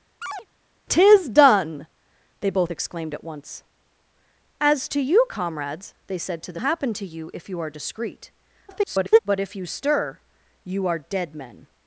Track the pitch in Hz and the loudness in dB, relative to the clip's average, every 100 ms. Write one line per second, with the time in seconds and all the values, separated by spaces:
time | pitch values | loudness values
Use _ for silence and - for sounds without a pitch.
0 | _ _ 1077 855 440 _ _ _ _ 294 | _ _ -12 -12 -14 _ _ _ _ 4
1 | 392 415 311 208 277 202 156 151 160 _ | 8 8 6 8 8 6 0 -8 -14 _
2 | _ _ _ _ 196 185 175 165 - 170 | _ _ _ _ -2 0 -2 -4 -8 -6
3 | 160 143 165 151 - - _ _ _ _ | -8 -8 -10 -12 -14 -20 _ _ _ _
4 | _ _ _ _ _ _ 294 294 - 294 | _ _ _ _ _ _ 0 0 -2 -4
5 | 262 381 508 - 175 156 143 165 - _ | 2 4 2 -2 -4 -4 -6 -8 -12 _
6 | _ 185 - 165 - 165 - - 254 208 | _ -8 -6 -8 -8 -6 -4 -2 -2 -4
7 | 185 160 160 175 - 175 156 151 - - | -8 -10 -10 -12 -8 -6 -6 -8 -12 -8
8 | 220 - - _ _ _ - - 403 196 | -8 -8 -20 _ _ _ -20 -6 -2 -2
9 | 180 453 - 196 196 196 180 - 285 285 | 4 4 4 -2 -2 -8 -10 -6 -2 0
10 | 143 165 _ _ _ _ 180 190 185 165 | -2 -10 _ _ _ _ -6 -2 -2 -2
11 | 147 190 170 151 123 95 - _ | -4 -6 -6 -10 -14 -16 -20 _